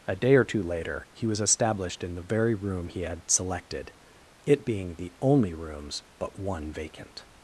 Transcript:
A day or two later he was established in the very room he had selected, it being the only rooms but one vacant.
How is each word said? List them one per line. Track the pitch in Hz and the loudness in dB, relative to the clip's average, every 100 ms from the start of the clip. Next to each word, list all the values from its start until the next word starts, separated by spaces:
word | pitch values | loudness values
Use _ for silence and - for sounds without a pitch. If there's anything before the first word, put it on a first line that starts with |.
| - | -6
A | |
day | 92 123 | 0 6
or | 135 | 8
two | 113 110 | 6 0
later | 85 85 82 73 - | -2 -4 -4 -8 -10
he | - 113 | -4 -2
was | 107 | 0
established | 104 - 113 104 90 - | 2 4 2 2 -4 -6
in | 92 | -6
the | 87 | -6
very | 87 110 117 | -2 2 2
room | 107 101 92 87 | 2 -2 -4 -4
he | 98 | -6
had | 82 82 - | -6 -8 0
selected, | - 92 87 - 69 - - - - - - - | 0 0 -6 -6 -10 -10 -18 -20 -20 -20 -8 2
it | 143 - | 2 2
being | 104 92 85 | -4 -4 -8
the | 90 - | -10 0
only | 131 143 98 | 4 4 4
rooms | 80 80 76 71 - - - | -2 -10 -10 -10 -12 -14 -10
but | - - | -10 -6
one | 98 92 78 | -6 -6 -6
vacant. | 82 78 - 87 - - - | -10 -12 -12 -16 -18 -20 -20